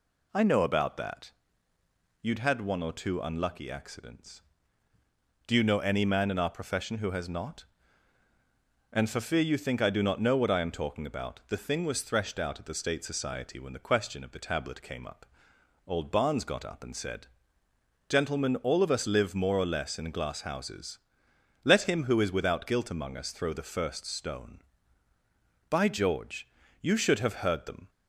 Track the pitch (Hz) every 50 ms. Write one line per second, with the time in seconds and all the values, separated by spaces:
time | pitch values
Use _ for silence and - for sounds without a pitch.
0 | _ _ _ _ _ _ - 185 220 202 147 107 87 76 82 78 71 65 - -
1 | 58 50 - - - - _ _ _ _ _ _ _ _ _ _ _ _ _ _
2 | _ _ _ _ - 113 117 104 117 143 135 117 104 98 98 90 85 82 80 -
3 | - 101 90 85 - 82 80 80 90 90 - - 73 62 65 71 - - - -
4 | - 64 60 - - - - - _ _ _ _ _ _ _ _ _ _ _ _
5 | _ _ _ _ _ _ _ _ _ - 117 120 113 107 104 101 80 98 98 101
6 | 104 98 98 98 101 101 95 92 87 85 - - 95 - 101 92 - - 113 107
7 | 107 95 92 90 87 90 85 85 95 139 175 - - _ _ _ _ _ _ _
8 | _ _ _ _ _ _ _ _ _ _ _ _ _ _ _ _ _ _ - 110
9 | 110 110 - 120 107 - 165 165 160 160 151 143 - 135 127 117 117 101 98 104
10 | 101 101 92 - 107 120 131 135 120 107 98 90 85 85 - - 80 71 - -
11 | 78 71 - 65 64 62 - - _ _ 104 98 - - 143 160 175 156 127 -
12 | - - 117 110 98 - - 95 85 73 69 - - - 78 - - 85 82 -
13 | - - 82 - - 71 65 64 62 - - 64 65 67 64 62 _ - 127 113
14 | - - - 69 65 62 - - - - 87 78 65 60 64 - - - - 64
15 | 62 50 50 _ - _ _ _ _ _ _ _ _ _ _ _ _ - 90 85
16 | 76 71 - 104 123 151 151 123 - - 71 62 - - - - - 62 62 -
17 | - 65 58 - - - _ _ _ _ _ _ _ _ _ _ _ _ _ _
18 | _ _ 139 139 143 135 143 143 139 131 127 123 - 123 147 180 196 165 135 113
19 | - 107 104 104 101 92 92 95 92 95 98 98 92 87 82 76 71 - - -
20 | 78 80 78 90 78 73 71 - - - 71 65 64 - 50 50 - - - _
21 | _ _ _ _ _ _ _ _ _ _ _ _ _ 131 180 202 - - 175 170
22 | 139 123 120 113 107 95 90 95 87 90 85 82 - - 117 123 117 - 90 80
23 | 69 67 65 62 71 - - - 90 82 73 73 76 - - 95 82 73 - -
24 | - - - - - 80 71 64 60 58 57 - _ _ _ _ _ _ _ _
25 | _ _ _ _ _ _ _ _ _ _ _ _ _ _ 151 170 202 208 - -
26 | 98 92 80 62 55 57 - - - _ _ _ _ _ _ _ - 147 214 220
27 | - - 147 113 123 113 - - - 92 82 76 - - - - - - _ _
28 | _